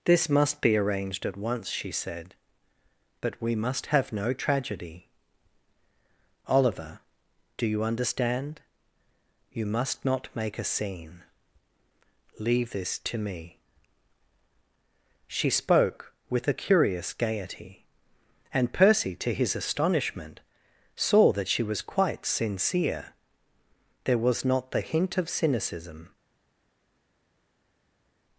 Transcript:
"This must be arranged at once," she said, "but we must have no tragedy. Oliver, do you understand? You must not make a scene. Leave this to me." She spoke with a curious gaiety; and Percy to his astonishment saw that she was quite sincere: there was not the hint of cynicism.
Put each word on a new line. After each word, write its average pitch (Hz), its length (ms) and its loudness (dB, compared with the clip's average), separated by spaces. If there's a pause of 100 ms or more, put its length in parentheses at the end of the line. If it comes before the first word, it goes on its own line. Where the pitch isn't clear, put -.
"This 175 240 4
must 143 320 2
be 113 140 4
arranged 98 500 -2
at 98 120 -4
once," 110 320 -4
she - 220 -6
said, 85 420 -8 (880)
"but 120 200 -4
we 117 140 0
must 117 320 -2
have 139 240 2
no 107 220 -2
tragedy. 104 760 -4 (1400)
Oliver, 104 540 2 (540)
do 117 120 -2
you 107 160 0
understand? 123 760 -2 (920)
You 113 140 -4
must 113 380 -2
not 131 320 -2
make 110 220 -4
a 107 60 -4
scene. 87 600 -6 (1160)
Leave 120 320 0
this 92 280 -4
to - 200 -6
me." 90 400 -8 (1700)
She - 240 -2
spoke - 600 2 (160)
with 120 180 0
a 143 60 2
curious 113 600 2
gaiety; 104 720 -6 (720)
and 123 180 2
Percy 190 440 6
to 117 180 -2
his 107 200 0
astonishment 110 840 -2 (560)
saw 202 380 6
that 98 140 -2
she - 140 -2
was 107 200 -2
quite - 420 -2
sincere: 104 880 -2 (920)
there 123 140 2
was 120 280 2
not 127 260 2
the 113 80 0
hint 175 380 0
of 170 100 -2
cynicism. 85 840 -2 (2250)